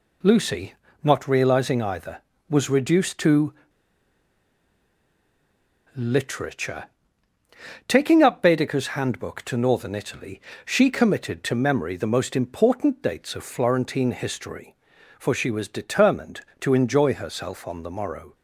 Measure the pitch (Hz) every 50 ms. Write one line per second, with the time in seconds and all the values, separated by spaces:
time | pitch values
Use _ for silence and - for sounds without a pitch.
0 | _ _ _ _ - 185 233 208 - - - 87 95 - - _ _ _ _ _
1 | - 147 143 - - 139 135 131 131 131 127 131 127 - 135 120 113 101 92 85
2 | - 80 78 - _ _ _ _ _ _ 151 147 - - 135 139 127 123 160 185
3 | 180 - - - - 165 147 147 151 143 _ _ _ _ _ _ _ _ _ _
4 | _ _ _ _ _ _ _ _ _ _ _ _ _ _ _ _ _ _ _ _
5 | _ _ _ _ _ _ _ _ _ _ _ _ _ _ _ _ _ _ _ 135
6 | 120 120 123 139 127 - - - - 80 - - - - 87 76 - _ _ _
7 | _ _ _ _ _ _ _ _ _ _ _ - - - - - _ - - 262
8 | 294 - 330 320 311 254 - - - 175 165 156 151 - - 139 123 - - 143
9 | 135 131 104 - 107 85 - - - - 135 120 120 127 123 - - 92 98 104
10 | - - - 85 - 80 - - _ - - - - - - - 262 269 - -
11 | 247 214 160 127 - - 92 80 - - 123 117 131 143 139 110 78 85 92 90
12 | 117 107 113 131 123 - - 135 123 - - - 220 240 247 - - 294 262 _
13 | - - 82 78 _ - - - - - - - 123 120 127 127 123 - - 135
14 | 127 123 98 - - 104 - - - - 80 76 - - _ _ _ _ _ _
15 | - _ - _ - 147 123 - - 135 107 107 104 - - 113 - - - -
16 | 208 196 151 - - - 92 - - _ _ _ - 139 131 131 131 110 117 143
17 | 147 139 113 - 107 76 - - 90 90 95 - - 92 85 85 82 87 87 101
18 | 104 90 76 73 78 76 _ _